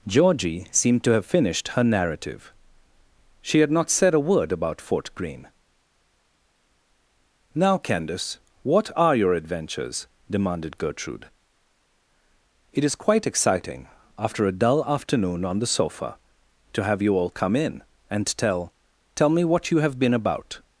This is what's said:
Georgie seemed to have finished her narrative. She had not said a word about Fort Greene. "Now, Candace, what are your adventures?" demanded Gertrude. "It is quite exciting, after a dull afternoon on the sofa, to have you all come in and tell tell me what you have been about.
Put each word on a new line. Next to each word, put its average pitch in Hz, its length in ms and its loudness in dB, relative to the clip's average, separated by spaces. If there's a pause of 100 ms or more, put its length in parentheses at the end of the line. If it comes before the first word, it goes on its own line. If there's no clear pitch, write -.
Georgie 95 640 2
seemed 120 320 2
to 120 80 4
have 110 140 2
finished - 440 0
her 123 140 0
narrative. 87 680 -2 (880)
She - 200 2
had 151 120 4
not 160 200 0
said 185 240 4
a 143 100 2
word 139 260 2
about 82 300 -4
Fort - 320 -4
Greene. 71 340 -10 (2000)
"Now, 190 240 2
Candace, - 640 -4 (240)
what 170 320 2
are 160 200 4
your 98 180 4
adventures?" 80 760 -6 (200)
demanded 87 520 -4
Gertrude. 71 500 -8 (1400)
"It 143 100 0
is 147 120 0
quite 214 320 2
exciting, 87 640 -2 (280)
after 110 280 -2
a 95 120 0
dull 123 280 2
afternoon 95 600 -2
on 92 140 -4
the 117 80 -4
sofa, - 500 -4 (560)
to 110 100 -2
have 101 200 0
you 101 120 2
all 90 140 0
come 95 260 -2
in 147 280 -4 (260)
and 104 160 -4 (120)
tell 92 360 -2 (400)
tell 151 160 2
me 170 140 2
what 170 260 0
you 165 100 2
have 143 200 -2
been 123 160 2
about. 104 460 -4 (200)